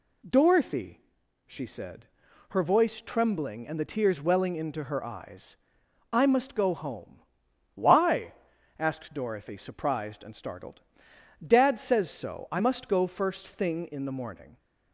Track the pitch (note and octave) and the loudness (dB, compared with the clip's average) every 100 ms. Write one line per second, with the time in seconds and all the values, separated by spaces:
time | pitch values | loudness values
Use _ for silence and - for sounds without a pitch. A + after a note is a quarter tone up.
0 | _ _ E3+ B3+ D#4+ F4+ - C3+ F2+ F2+ | _ _ 2 6 8 6 4 -4 -6 -14
1 | _ _ _ _ _ - A#2+ - F#2+ - | _ _ _ _ _ -10 -10 -8 -12 -12
2 | - _ _ _ _ F#3+ D#3+ G#3 A#3 - | -20 _ _ _ _ -2 2 4 2 -2
3 | - A#3 A#3 F3+ C#3 A2 A#2+ C#3+ D3+ A3 | -6 -2 0 0 -4 -8 -6 -4 -4 0
4 | G#3 D3 D3+ F#3 F#3 E3 D#3+ D#3 B2+ C#3 | 0 2 2 2 2 -2 -4 -6 -4 -4
5 | A#2 G2 - F#2 - - _ _ _ _ | -4 -10 -12 -16 -18 -20 _ _ _ _
6 | _ A3+ C#4 C4 C4 - F#3+ E3 D3+ G#2+ | _ 2 4 2 0 0 0 0 -6 -10
7 | E2 - _ _ _ _ _ - A2+ C#4 | -14 -20 _ _ _ _ _ 0 6 6
8 | F4 D#3 F2+ - _ _ _ - D#3+ D3+ | 6 0 -4 -18 _ _ _ -2 -2 -2
9 | - C#3+ B2 G#2+ - G2+ - - D3+ B2 | -10 -6 -6 -6 -10 -12 -12 -4 -2 -2
10 | G#2+ G#2 G#2 A2 A#2+ F#2 - - _ _ | -6 -12 -16 -12 -12 -10 -14 -18 _ _
11 | _ - - _ D3 A#3 C#4 A3+ - A#3+ | _ -20 -20 _ 4 6 6 2 0 0
12 | F3 - A#2 E2+ - F3 A3+ C4 - F#3 | 0 -6 -8 -10 -8 -2 0 -2 0 0
13 | F#3 - F#3+ - - - F#3 E3 F3 C#3+ | 0 -2 -4 -4 -16 -4 -2 -2 -6 -6
14 | C#3 C3 A#2 E2 D2 - _ _ _ | -6 -6 -8 -12 -20 -20 _ _ _